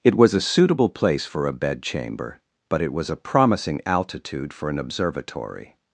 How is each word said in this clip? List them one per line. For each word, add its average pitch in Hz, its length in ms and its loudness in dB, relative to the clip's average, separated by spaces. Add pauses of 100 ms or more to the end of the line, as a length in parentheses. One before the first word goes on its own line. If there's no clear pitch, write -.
It 117 120 6
was 113 180 8
a 95 80 2
suitable 165 480 4
place 82 360 -2
for 73 200 -4
a 69 60 -2
bedchamber, 64 880 -6 (300)
but 82 120 0
it 69 120 -4
was 78 160 -4
a 78 80 -6
promising 107 680 2
altitude 85 680 -4
for 76 160 -6
an 71 100 -4
observatory. 65 960 -8 (180)